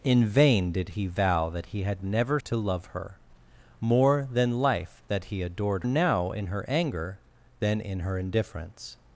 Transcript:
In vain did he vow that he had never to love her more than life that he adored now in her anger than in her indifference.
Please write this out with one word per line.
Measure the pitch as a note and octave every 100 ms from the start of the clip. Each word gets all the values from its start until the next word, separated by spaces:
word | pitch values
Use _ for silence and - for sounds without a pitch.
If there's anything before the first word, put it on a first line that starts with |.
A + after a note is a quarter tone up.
In | C3+ B2
vain | A2 G#2+ D3 G#2+ F2+
did | F2 F2+
he | G#2+
vow | F#2+ F2 F#2+ F2 E2
that | E2+ -
he | G#2
had | F#2+ F#2+
never | G2 G#2+ B2 D3 -
to | A#2
love | G#2 F#2 -
her | - F#2 - - - - - - -
more | A2+ A#2+ C3+ C#3+ C3+
than | A#2+ B2 A#2+
life | C3+ F#2+ E2+ - -
that | G2+
he | - G2
adored | F2 F2+ G#2 F#2+ B2
now | C#3 F3 G2+ F2+
in | G#2 F#2+
her | G2 -
anger | D3 E3 F2 E2+ G2 _ _ _ _
than | G#2 G#2+
in | G2+ F#2+
her | F2 F#2
indifference. | F#2 A2 G#2 E2 E2+ - - - _